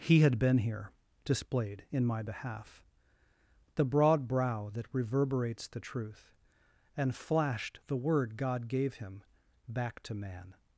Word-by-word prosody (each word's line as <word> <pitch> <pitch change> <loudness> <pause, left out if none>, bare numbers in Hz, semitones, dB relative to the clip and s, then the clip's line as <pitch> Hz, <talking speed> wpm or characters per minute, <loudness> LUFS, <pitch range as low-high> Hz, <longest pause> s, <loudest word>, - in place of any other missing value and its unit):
He 165 -1 +9
had 140 -7 +7
been 130 0 +6
here, 110 -4 -3 0.3
displayed 105 -5 -1
in 130 -4 +2
my 115 -2 0
behalf 110 0 -9 0.9
The 150 - +4
broad 150 0 +5
brow 125 -5 0
that 115 +3 -9
reverberates 125 -2 0
the 120 - -10
truth, 110 -4 -9 0.6
And 135 -3 +1
flashed 145 -5 -1
the 140 - 0
word 130 -5 +1
God 125 -3 -2
gave 130 +1 0
him, 100 -3 -13 0.4
back 120 0 -4
to 115 - -8
man! 95 -2 -10
120 Hz, 140 wpm, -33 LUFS, 110-135 Hz, 0.9 s, He